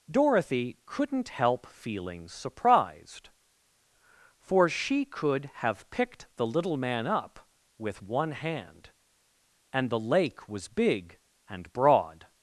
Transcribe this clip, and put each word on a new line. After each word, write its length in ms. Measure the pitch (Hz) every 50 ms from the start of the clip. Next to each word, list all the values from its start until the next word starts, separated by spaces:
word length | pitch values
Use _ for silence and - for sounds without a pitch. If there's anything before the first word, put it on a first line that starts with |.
| _ -
Dorothy 680 | 156 254 294 294 254 190 156 - 139 123 120 123 - _ _
couldn't 440 | - - - 294 285 277 262 254 -
help 360 | - - 127 120 123 123 -
feeling 640 | - - - - 117 107 98 90 90 87 87 82
surprised, 1000 | 87 - - - 127 _ - - 240 247 190 110 87 76 78 85 - - - - - _ _ _ _ _ _ _ _ _ _ _ _ _ _ _ _ _ _ - _ _ _
for 280 | _ - 190 190 180
she 380 | 165 - - - - 269 285 277
could 400 | - - - - 147 135 139 143 143 -
have 340 | - - 117 104 - - _
picked 380 | - - 247 240 - - - _ _
the 100 | - 120
little 320 | 113 117 165 175 196 156
man 300 | 135 127 123 123 117 113
up 400 | 143 214 170 95 92 _ - - _ _ _ _ _ _
with 240 | - 110 107 98 -
one 300 | 104 95 113 135 156 160
hand, 580 | 143 - 139 160 165 135 90 - 80 85 - - _ _ _ _ _ _ _ _ _ _ _ _ _ _ _ _
and 180 | - 131 131 120
the 100 | 117 113
lake 500 | 110 113 143 185 180 135 - - - -
was 180 | 104 101 -
big 520 | - - - 233 220 135 101 87 85 - _ _ _ _ _ _ -
and 240 | 104 90 87 -
broad. 540 | _ 120 131 147 139 107 85 80 80 82 - _ _ _